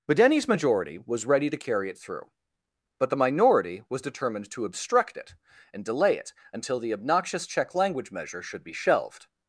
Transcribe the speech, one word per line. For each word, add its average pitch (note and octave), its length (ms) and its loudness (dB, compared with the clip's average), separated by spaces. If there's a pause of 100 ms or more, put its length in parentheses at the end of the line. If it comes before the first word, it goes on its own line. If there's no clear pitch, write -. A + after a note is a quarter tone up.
Badeni's B3+ 380 6
majority G#2+ 580 2
was A2+ 200 -4
ready C#3+ 240 2
to D3+ 80 -2
carry G2+ 320 -4
it F#2 100 -12
through; - 320 -12 (680)
but C3 100 0
the C#3+ 80 0
minority C3 720 2
was B2+ 120 -6
determined A2+ 500 -6
to A#2 140 -6
obstruct - 520 0
it - 200 -16 (360)
and G2+ 120 -10
delay C3 320 2
it - 160 -12 (200)
until A#2+ 280 -6
the A2+ 120 -4
obnoxious E3 540 -2
Czech - 280 -4
language F3+ 360 0
measure F2 320 -10
should F2+ 220 -12
be E2 80 -14
shelved. - 560 0 (200)